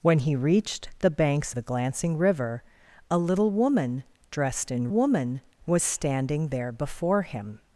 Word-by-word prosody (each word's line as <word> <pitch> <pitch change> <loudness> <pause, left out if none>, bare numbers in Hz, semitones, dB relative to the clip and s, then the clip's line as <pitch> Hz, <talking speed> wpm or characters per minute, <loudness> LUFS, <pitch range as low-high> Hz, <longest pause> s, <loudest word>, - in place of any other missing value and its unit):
When 165 -1 +6
he 145 +1 +1
reached 160 +11 +1
the 185 - +5
banks 150 -3 +1
the 120 - -5
glancing 130 +7 -2
river 125 -11 +1 0.5
a 175 - +3
little 185 +5 +2
woman, 205 - +1 0.3
dressed 135 -4 -2
in 120 +3 -2
woman, 210 - +1 0.2
was 175 0 +3
standing 150 +2 0
there 125 -3 -4
before 170 - -1
him. 105 - -11
150 Hz, 145 wpm, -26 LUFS, 125-175 Hz, 0.5 s, When